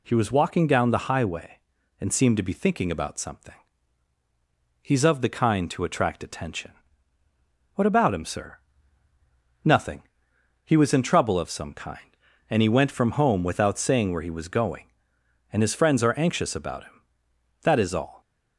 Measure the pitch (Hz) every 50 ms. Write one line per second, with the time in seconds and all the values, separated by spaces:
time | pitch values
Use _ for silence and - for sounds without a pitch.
0 | _ - 123 117 107 98 120 143 156 170 - 180 165 143 143 123 123 120 113 101
1 | - - 135 135 123 95 85 80 - - - _ _ _ _ _ _ _ _ _
2 | - 98 - - 135 123 110 104 90 92 87 - - 98 87 - 98 87 80 76
3 | 76 73 - - - 82 78 _ _ - - - _ _ _ _ _ _ _ _
4 | _ _ _ _ _ _ _ _ _ _ _ _ _ _ _ _ _ - 147 127
5 | 135 160 156 131 123 113 - - 127 117 104 95 90 82 - - 90 82 - -
6 | 95 82 76 - - - - - - 80 - - - - _ _ _ _ _ _
7 | _ _ _ _ _ _ _ _ _ _ _ _ _ _ _ - 196 208 190 233
8 | 220 151 101 80 80 - - - - - - _ _ _ _ _ _ _ _ _
9 | _ _ _ _ _ _ _ _ _ _ _ _ _ 160 143 110 - - 73 73
10 | _ _ _ _ _ _ _ _ _ _ _ _ _ - 160 156 147 - - 135
11 | 120 - - 170 139 110 92 87 80 - - - 78 73 73 - - - - -
12 | - _ _ _ _ _ _ _ _ _ 113 110 110 110 110 131 143 135 - -
13 | 123 113 - 135 151 135 107 92 87 90 87 - 104 101 98 - - - 135 123
14 | 107 92 87 82 80 87 82 82 80 87 - 117 117 92 73 - - _ _ _
15 | _ _ _ _ _ _ _ _ _ _ - 107 110 104 - - 165 156 143 117
16 | 113 117 113 - 160 175 - - 175 - - 78 73 76 69 69 - - _ _
17 | _ _ _ _ _ _ _ _ _ _ _ _ _ 170 151 123 101 87 92 82
18 | 69 - - - _ _ _ _ _ _ _